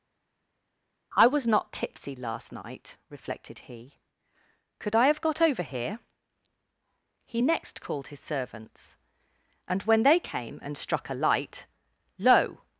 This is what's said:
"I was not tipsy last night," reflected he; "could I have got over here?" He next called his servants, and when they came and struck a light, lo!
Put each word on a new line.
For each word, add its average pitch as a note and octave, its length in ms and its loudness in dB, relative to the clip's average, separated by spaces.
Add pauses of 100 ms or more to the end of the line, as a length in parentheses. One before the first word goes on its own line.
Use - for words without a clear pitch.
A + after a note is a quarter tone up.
(1160)
"I A3+ 120 8
was C4 200 2
not A3 260 2
tipsy - 420 -6
last A#2 380 -6
night," A2+ 440 -12 (140)
reflected - 580 -10
he; B2 300 -14 (800)
"could G#3 160 -4
I A#3+ 140 6
have D4+ 120 2
got D#4+ 220 2
over C#4+ 180 2
here?" C3+ 380 -4 (1300)
He A#3 160 -2
next - 400 -2
called C#3+ 260 -6
his - 140 -12
servants, - 760 -6 (720)
and F#3+ 160 -2
when A3 200 4
they D#4+ 180 6
came C3 420 -8
and C#3+ 140 -6
struck - 320 -2
a C3+ 60 -4
light, C3+ 520 0 (500)
lo! G3 440 4 (180)